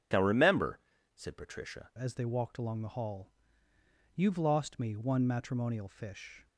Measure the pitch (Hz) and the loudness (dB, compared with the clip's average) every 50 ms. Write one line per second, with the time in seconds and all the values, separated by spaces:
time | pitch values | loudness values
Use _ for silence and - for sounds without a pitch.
0 | _ _ - 98 95 98 104 123 151 185 202 120 85 62 57 - _ _ _ _ | _ _ 2 4 4 6 6 6 6 6 6 4 0 -2 -4 -10 _ _ _ _
1 | _ _ _ - - 87 76 - 87 - - - - - - - - - _ 113 | _ _ _ -12 -12 -12 -12 -12 -16 -12 -12 -12 -10 -10 -12 -14 -16 -16 _ -8
2 | 127 127 - - 123 117 117 123 120 - - - 120 113 113 113 110 104 - 127 | -8 -6 -4 -4 -4 -2 -2 -2 -4 -4 -6 -6 -4 -4 -4 -4 -6 -6 -6 -6
3 | 113 107 101 95 95 _ _ _ _ _ _ _ _ _ _ _ _ _ _ _ | -6 -6 -8 -10 -14 _ _ _ _ _ _ _ _ _ _ _ _ _ _ _
4 | _ _ _ - 180 208 180 175 160 151 151 151 135 - - - 123 110 107 104 | _ _ _ 2 2 2 2 2 2 4 4 4 2 -2 -6 -4 -4 -4 -4 -2
5 | 113 131 131 127 127 123 123 120 - - 131 120 120 120 117 107 98 98 - - | 0 2 2 4 4 2 2 0 -2 -2 -2 -2 0 -2 -2 -4 -6 -10 -10 -10
6 | 117 101 92 - - - - - - _ _ | -10 -10 -10 -12 -16 -18 -18 -20 -20 _ _